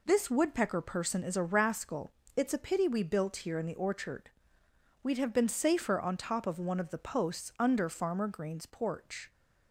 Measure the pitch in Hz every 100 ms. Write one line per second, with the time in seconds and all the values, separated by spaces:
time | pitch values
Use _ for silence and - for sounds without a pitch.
0 | - 403 - 254 330 254 208 180 - 180
1 | 170 185 180 185 170 208 220 220 - 151
2 | - _ - - 277 294 - 381 370 233
3 | 170 202 196 - 170 160 165 165 190 190
4 | - 135 - _ _ _ _ _ _ _
5 | 254 247 262 226 233 - 311 339 - 190
6 | 180 185 - 226 208 165 180 185 170 165
7 | - 262 170 170 - - 240 247 165 -
8 | 170 180 208 190 156 160 - - 220 151
9 | _ - - _ _ _ _